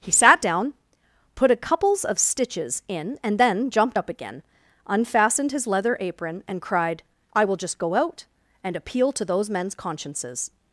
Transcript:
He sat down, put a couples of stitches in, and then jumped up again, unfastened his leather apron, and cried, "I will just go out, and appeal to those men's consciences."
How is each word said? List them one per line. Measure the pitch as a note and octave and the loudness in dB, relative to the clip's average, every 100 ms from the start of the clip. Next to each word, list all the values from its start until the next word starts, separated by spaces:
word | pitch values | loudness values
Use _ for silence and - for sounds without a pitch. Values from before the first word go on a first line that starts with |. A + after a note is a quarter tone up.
He | - | 4
sat | - A#3 E4+ | 6 8 8
down, | G3+ E3+ B3+ - _ _ _ _ _ | 4 0 -2 -6 _ _ _ _ _
put | - C4 | 0 2
a | |
couples | A#3+ - E4 G4+ G4+ | 2 0 2 2 0
of | - G3 | -2 0
stitches | - - A#3+ F3+ B2 - - | 0 0 -4 -4 -6 -8 -6
in, | F3 E3 C#4+ | -8 -6 -6
and | A3 G#3 | -4 2
then | - F#3+ C4 | 2 2 0
jumped | A3 A#3 G#3 | 0 2 0
up | - | -4
again, | - G#2+ B2+ _ _ _ _ - | -10 -12 -14 _ _ _ _ -4
unfastened | G3+ A#3 A3+ G#3+ - C#4+ | -2 2 4 4 2 -2
his | C4+ A#3 | -4 -2
leather | G3 A3 B3 | 0 0 -2
apron, | F3+ - E3 F3 - | -4 -6 -8 -8 -8
and | F#3 | -10
cried, | - F3+ E3 E3 _ _ _ | -2 -2 0 -4 _ _ _
"I | G#3+ | 0
will | G#3 F#3+ | 2 0
just | F3+ - | -4 -4
go | E3+ | 0
out, | G3 D#4+ - - _ _ _ | 0 0 -6 -20 _ _ _
and | - | -8
appeal | E3 - B3 C4 | -8 -6 0 0
to | - | 0
those | F3+ F3+ G#3 | -2 -2 0
men's | F#3+ F#3 | -2 -4
consciences." | - F#3 D#3 D3+ C#3+ B2 B2 - _ _ | -6 -8 -8 -8 -10 -10 -8 -10 _ _